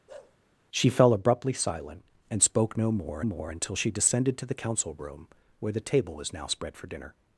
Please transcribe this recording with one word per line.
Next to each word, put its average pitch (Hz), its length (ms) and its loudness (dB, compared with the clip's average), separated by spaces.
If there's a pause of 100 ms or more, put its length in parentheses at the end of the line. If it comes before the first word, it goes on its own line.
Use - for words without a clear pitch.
(720)
She - 160 4
fell 123 240 8
abruptly 120 380 0
silent, 78 540 -6 (240)
and 104 120 0
spoke - 360 2
no 113 160 2
more 78 320 -4
more 80 260 -4
until 85 280 -6
she - 120 -2
descended 123 480 2
to 123 100 -10
the 131 80 -4
council 107 400 -2
room 73 340 -12 (320)
where 107 120 -2
the 110 80 -2
table 120 360 0
was - 160 -8
now 76 140 -8
spread - 280 -6
for - 140 -14
dinner. 73 260 -12 (240)